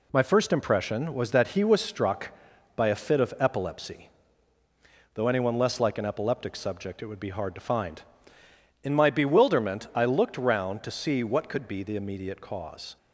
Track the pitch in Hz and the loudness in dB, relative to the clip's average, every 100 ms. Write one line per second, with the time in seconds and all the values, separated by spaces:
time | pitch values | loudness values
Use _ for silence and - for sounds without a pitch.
0 | _ 135 127 202 - 156 - 104 - 110 | _ 0 4 2 4 0 2 0 2 -4
1 | 160 131 117 131 117 190 214 208 - - | -4 -4 2 4 4 2 4 4 2 0
2 | 104 101 - - - - _ - 110 104 | 0 0 -8 -16 -20 -20 _ 0 0 0
3 | - 147 117 - 135 107 90 - - - | 0 2 2 2 0 0 -6 -8 -14 -14
4 | - _ _ _ _ _ _ _ _ - | -18 _ _ _ _ _ _ _ _ -20
5 | _ - 117 127 120 117 123 - 113 110 | _ -2 0 2 0 2 0 2 0 0
6 | 104 - 104 127 98 - 101 92 95 90 | -6 -2 -2 -2 -6 -8 -8 -8 -12 -12
7 | 110 101 101 95 98 90 - 120 90 78 | -12 -10 -8 -4 -6 -6 -2 -2 -2 -10
8 | - _ - - - - _ _ 139 147 | -20 _ -20 -20 -20 -20 _ _ -2 4
9 | 151 131 139 170 262 151 104 101 - 120 | 4 4 4 6 6 4 0 -4 -4 0
10 | 120 139 240 - 127 107 92 104 - - | 2 2 0 0 2 2 0 -6 -8 -6
11 | 165 135 113 135 - - 131 98 98 104 | -2 -2 0 -2 -2 -8 -6 -8 -4 -6
12 | 101 98 95 98 - 98 80 - - - | -6 -6 -8 -10 -10 -10 -10 -14 -16 -18
13 | _ | _